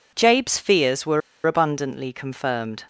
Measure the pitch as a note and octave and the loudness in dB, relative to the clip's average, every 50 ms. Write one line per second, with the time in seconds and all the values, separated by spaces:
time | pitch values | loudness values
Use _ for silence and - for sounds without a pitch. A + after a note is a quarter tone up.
0 | _ _ _ - A#3 A#3 A#3 C4 B3+ - - - - - G3+ F3 C#3+ B2+ C3 C#3 | _ _ _ 2 4 4 4 4 2 -2 -6 -4 2 2 4 4 4 2 0 -2
1 | - D#3 D#3 D3+ - _ _ _ - D#3+ D#3+ E3+ D#3+ D3+ D3 C#3 C#3+ C3+ C3+ C3+ | -2 -2 -2 -2 -2 _ _ _ -2 0 2 2 2 2 0 -4 -4 -6 -6 -8
2 | C3+ C3 B2+ - - C3+ B2+ - - C3+ B2 A#2 A2+ A2+ A2 G#2 - | -10 -10 -10 -8 -10 -10 -8 -4 -4 -2 -2 -2 -4 -6 -8 -10 -12